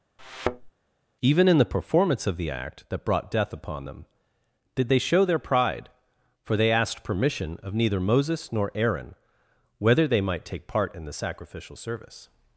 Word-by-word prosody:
Even 175 +8 +6
in 170 - +7
the - - +6
performance 165 - +1
of 95 -5 -2
the 85 -3 -3
act 65 -1 -8
that - - -6
brought - - -1
death - - 0
upon 70 0 -9
them, 65 - -14 0.7
did 130 -2 0
they 130 -1 +5
show 180 +9 +4
their 165 -4 +1
pride, 125 -1 0 0.5
for 110 - -1
they 110 +1 +4
asked 115 0 +1
permission 80 +2 -2
of 100 0 -8
neither 110 -4 +1
Moses 140 - +1
nor 105 -3 -1
Aaron 105 - -1 0.6
whether 120 +9 +5
they 115 -6 +3
might 90 -4 -3
take - - -10
part - - -1
in 80 - -11
the 75 - -10
sacrificial - - -9
service. 115 -1 -10
115 Hz, 165 wpm, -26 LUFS, 95-140 Hz, 0.7 s, in